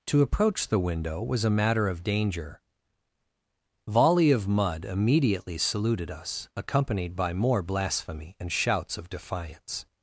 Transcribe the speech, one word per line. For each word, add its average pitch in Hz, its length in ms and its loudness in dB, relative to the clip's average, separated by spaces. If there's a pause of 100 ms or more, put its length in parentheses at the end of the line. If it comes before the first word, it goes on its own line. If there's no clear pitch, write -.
To 147 140 4
approach 208 460 2
the 107 120 2
window 82 420 -2
was 120 240 -2
a 110 40 4
matter 107 380 2
of 87 160 -4
danger; 92 580 -2 (1300)
volley 151 440 6
of 107 160 2
mud 98 380 0
immediately 104 720 2
saluted 104 540 -2
us, - 440 -10
accompanied 95 600 -2
by 90 180 -2
more 107 280 2
blasphemy 87 760 -4
and 90 120 -6
shouts - 460 -2
of 92 120 -12
defiance. - 760 -10 (180)